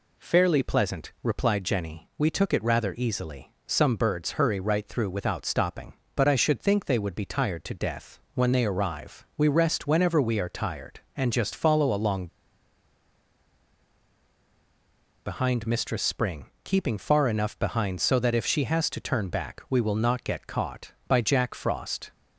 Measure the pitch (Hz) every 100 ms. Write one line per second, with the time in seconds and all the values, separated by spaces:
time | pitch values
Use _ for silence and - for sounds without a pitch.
0 | _ _ - 175 185 151 - 131 101 87
1 | - _ 120 - 123 104 92 98 80 85
2 | _ - 151 - 196 120 113 117 104 104
3 | 120 - 82 71 - _ - - 147 110
4 | 113 87 - - 135 101 95 107 - -
5 | 104 95 110 87 - - 90 - - -
6 | _ - 139 139 - 135 - 202 - 120
7 | 101 87 101 - 104 85 - 101 90 71
8 | - - _ - 123 127 113 92 95 76
9 | - - - - 151 147 165 - 139 160
10 | 180 156 113 110 90 - 98 76 67 -
11 | _ - 127 117 107 - 160 156 139 101
12 | 107 95 87 _ _ _ _ _ _ _
13 | _ _ _ _ _ _ _ _ _ _
14 | _ _ _ _ _ _ _ _ _ _
15 | _ _ - - 127 123 110 113 - 113
16 | - - 104 78 - _ - 190 147 104
17 | - 151 135 107 104 - 101 117 104 92
18 | - 127 120 117 - - 120 160 - -
19 | - 123 98 90 73 - - 131 107 104
20 | 120 123 - 85 - - 87 123 - _
21 | _ 127 110 135 127 - 117 73 - -
22 | - _ _